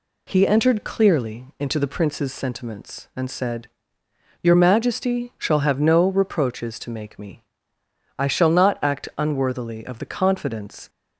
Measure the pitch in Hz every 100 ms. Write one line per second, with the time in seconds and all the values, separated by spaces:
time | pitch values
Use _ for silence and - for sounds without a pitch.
0 | _ _ - 185 190 220 254 214 - -
1 | 214 156 110 113 127 _ 139 156 139 -
2 | 156 - 139 - 131 120 120 107 - -
3 | - - 131 - 123 117 - _ _ _
4 | _ _ _ _ 175 175 175 214 240 226
5 | 247 240 240 _ - 151 143 135 151 165
6 | 185 190 190 - 131 - 117 - - 113
7 | 107 - 104 - _ _ _ _ _ _
8 | _ - 139 - 160 170 190 - 143 143
9 | - - 151 139 131 123 117 113 117 120
10 | - - 190 190 139 110 104 - - _
11 | _